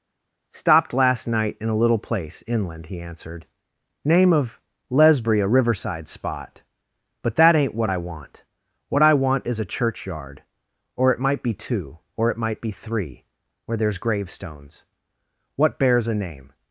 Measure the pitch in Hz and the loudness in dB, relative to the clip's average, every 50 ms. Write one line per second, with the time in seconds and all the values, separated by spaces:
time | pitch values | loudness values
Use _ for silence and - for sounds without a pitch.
0 | _ _ _ _ _ _ _ _ _ _ - - - 175 156 160 156 - - 127 | _ _ _ _ _ _ _ _ _ _ -12 -4 2 4 4 4 2 0 0 2
1 | 131 127 127 - - 123 117 110 110 110 - _ 107 113 110 107 117 117 117 107 | 2 2 2 0 -2 -2 0 0 0 -2 -4 _ -4 -2 0 2 4 2 2 0
2 | - - 120 98 80 76 - - - - 120 110 101 85 82 80 80 80 90 85 | 0 -4 -4 -4 -4 -6 -8 -12 -6 -4 -2 -2 -2 -4 -6 -10 -10 -8 -8 -8
3 | 85 85 82 - - 82 85 82 - _ _ _ _ _ _ _ _ _ _ _ | -8 -8 -10 -10 -10 -10 -10 -10 -12 _ _ _ _ _ _ _ _ _ _ _
4 | _ 143 165 180 185 185 170 151 131 120 - _ _ _ _ _ _ _ 123 139 | _ 2 4 4 6 6 4 2 2 -2 -8 _ _ _ _ _ _ _ 4 6
5 | 156 160 151 131 110 113 110 104 98 98 117 131 123 117 110 - - 110 87 82 | 6 6 6 4 2 2 2 2 2 4 4 4 4 4 0 0 -2 -4 -6 -6
6 | 80 - - - - 85 78 71 69 - _ - _ _ _ _ _ _ _ _ | -6 -6 -8 -4 -4 -6 -6 -6 -10 -14 _ -20 _ _ _ _ _ _ _ _
7 | _ _ _ _ - 120 - - 160 165 165 151 143 123 - 110 113 101 92 90 | _ _ _ _ -6 -2 2 4 4 6 6 4 0 0 -2 -2 -2 -2 -2 -4
8 | 85 87 82 78 69 - - - _ _ _ _ _ _ _ _ _ _ - 143 | -4 -6 -8 -10 -12 -16 -20 -20 _ _ _ _ _ _ _ _ _ _ 2 4
9 | 151 156 156 135 135 131 131 135 - 120 120 104 107 - - - 127 117 110 - | 4 4 4 4 2 2 0 0 -2 -4 -4 -4 -4 -4 -2 -2 -2 -2 -2 -4
10 | - 98 85 76 69 67 73 - _ _ _ _ _ _ _ _ _ _ _ - | -8 -8 -8 -8 -8 -12 -16 -18 _ _ _ _ _ _ _ _ _ _ _ 0
11 | 131 131 - - 127 135 143 - - 123 104 - - - 127 101 78 67 73 - | 2 2 2 2 0 -2 -2 -2 -2 -4 -4 -4 -4 -4 -4 -4 -4 -6 -12 -18
12 | _ _ _ - 113 117 - 107 117 113 110 _ - 113 98 - - 107 113 110 | _ _ _ -2 -2 0 0 -2 -4 -4 -4 _ -6 -8 -8 -8 -8 -4 -4 -4
13 | 90 71 60 _ _ _ _ _ _ _ _ _ _ - 117 107 110 107 101 90 | -4 -4 -10 _ _ _ _ _ _ _ _ _ _ -6 -2 0 0 0 -2 -2
14 | - 117 107 101 98 92 - - - 82 78 73 71 71 - - _ _ _ _ | -2 -2 -2 -2 -4 -6 -8 -10 -10 -12 -12 -14 -16 -18 -18 -20 _ _ _ _
15 | _ _ _ _ _ _ _ _ _ _ _ - 151 156 - _ 139 127 123 123 | _ _ _ _ _ _ _ _ _ _ _ 0 0 0 0 _ 2 2 2 2
16 | 107 117 110 104 98 87 78 67 67 69 _ _ _ _ | 0 0 -2 -2 -2 -4 -8 -12 -16 -20 _ _ _ _